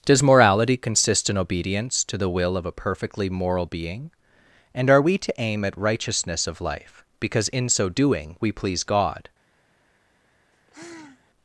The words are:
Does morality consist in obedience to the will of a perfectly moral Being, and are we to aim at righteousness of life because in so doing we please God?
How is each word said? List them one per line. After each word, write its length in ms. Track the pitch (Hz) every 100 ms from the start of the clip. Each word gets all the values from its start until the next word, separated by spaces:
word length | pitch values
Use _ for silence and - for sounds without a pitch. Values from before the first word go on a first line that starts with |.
Does 200 | - 139
morality 540 | 143 131 110 98 117 131
consist 520 | 120 107 - 101 -
in 80 | 98
obedience 640 | 90 90 95 101 127 -
to 120 | - 101
the 120 | 95
will 280 | 90 90 92
of 80 |
a 60 | 85
perfectly 580 | - 101 92 113 - 98
moral 380 | 92 90 90 85
Being, 420 | 85 82 101 156 _ _ _ _ _ _
and 160 | 123 127
are 120 | 139
we 180 | 147 190
to 140 | - -
aim 260 | 113 107
at 140 | 98 92
righteousness 720 | 104 110 - - - 85 -
of 120 | 80
life 440 | 85 73 - - _ _
because 300 | 107 120 104
in 200 | 131 123
so 180 | - 95
doing 480 | 90 143 92 76 87
we 100 | 110
please 320 | - 101 90
God? 460 | - 104 90 - - _ _ _ _ _ _ _ _ _ _ _ _ _ _ - 339 330 294 254 _ _